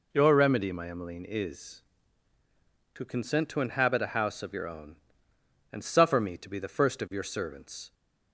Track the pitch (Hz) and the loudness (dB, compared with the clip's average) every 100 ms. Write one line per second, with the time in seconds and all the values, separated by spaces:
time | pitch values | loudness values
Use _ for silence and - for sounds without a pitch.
0 | _ 143 147 143 139 127 98 90 85 87 | _ 4 8 8 6 4 0 -4 -6 -8
1 | 87 85 90 107 90 71 - - _ _ | -8 -8 -6 -4 -4 -6 -18 -20 _ _
2 | _ _ _ _ _ _ _ _ _ - | _ _ _ _ _ _ _ _ _ -12
3 | 127 127 113 151 156 - 123 - 127 123 | -6 -6 -2 -2 -2 -4 -4 2 2 2
4 | 104 113 107 - 101 95 87 80 73 80 | 0 -2 -2 -4 -8 -6 -6 -10 -14 -20
5 | _ _ _ _ _ _ _ 110 - - | _ _ _ _ _ _ _ -12 0 4
6 | 165 127 104 87 98 101 98 - 139 - | 6 4 0 -8 -10 -8 -8 0 0 0
7 | 104 98 92 110 85 69 - - - _ | -6 -6 -6 -6 -6 -8 -16 -16 -16 _
8 | _ _ _ | _ _ _